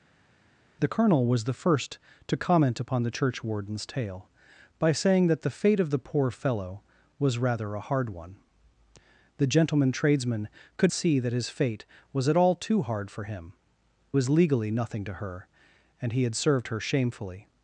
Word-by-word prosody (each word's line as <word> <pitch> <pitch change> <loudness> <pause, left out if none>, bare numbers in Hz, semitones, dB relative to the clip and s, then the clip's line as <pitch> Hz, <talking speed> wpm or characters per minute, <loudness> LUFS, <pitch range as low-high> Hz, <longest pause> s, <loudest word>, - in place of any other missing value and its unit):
The - - +2
Colonel 190 - +4
was 120 -2 +2
the 130 - -2
first 150 -2 0 0.3
to - - -1
comment 150 -10 +3
upon 125 -1 -2
the 120 - -2
Churchwarden's 105 -5 -4
tale, 105 -6 -7 0.5
by 160 0 +4
saying 185 +3 +4
that 160 - +1
the 145 - -1
fate 205 - +2
of 175 -6 +1
the 145 - +1
poor 140 -1 -1
fellow 105 -6 -4 0.4
was 140 -5 +1
rather 115 -4 -2
a 105 - -6
hard 130 -1 -2
one. 90 0 -14 1.0
The 140 -2 +2
gentleman 145 -2 +4
tradesman 125 -6 +1 0.3
could 190 -3 +4
see 160 -6 +2
that 125 -1 -2
his 120 -1 -2
fate 120 -9 -3 0.3
was 135 0 -1
at 155 - +4
all 180 +1 +6
too 205 +4 0
hard 105 -5 -5
for 110 - -10
him. 100 -4 -11 0.6
Was 135 -1 +1
legally 145 -9 +4
nothing 115 -2 -3
to 105 - -8
her, 90 0 -10 0.5
and 120 -2 -4
he 130 +1 +1
had 115 -2 -2
served 130 0 +2
her 110 - -5
shamefully. 105 -7 -3
125 Hz, 175 wpm, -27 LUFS, 110-145 Hz, 1.0 s, all